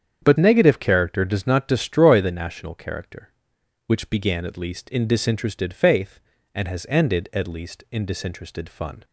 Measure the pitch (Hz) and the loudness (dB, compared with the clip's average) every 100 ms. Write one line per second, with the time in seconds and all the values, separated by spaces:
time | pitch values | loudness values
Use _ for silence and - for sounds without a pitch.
0 | _ _ - 143 190 233 170 - - 90 | _ _ 2 6 6 6 6 4 2 2
1 | 87 - 92 101 127 131 - 127 - - | 2 -2 -2 -2 0 -2 0 -4 -2 4
2 | 165 113 92 87 85 - 82 82 - - | 6 6 2 -4 -8 -10 -14 -14 -10 -10
3 | - - - _ _ _ _ _ - 113 | -12 -20 -20 _ _ _ _ _ -4 -4
4 | - 107 101 87 87 85 87 90 - 123 | -2 -4 -2 -4 -8 -8 -8 -10 -8 -4
5 | 113 117 - 107 110 - 90 - 180 113 | 0 0 0 -2 -4 -4 -8 0 2 2
6 | 95 _ _ _ _ 101 90 90 - 151 | -2 _ _ _ _ -6 -6 -6 -2 0
7 | 151 87 - 98 87 82 85 - - 113 | 2 0 -2 -6 -6 -8 -12 -16 -10 -6
8 | 98 92 95 85 - - 82 _ 78 - | -6 -6 -8 -10 -12 -12 -12 _ -10 -10
9 | _ | _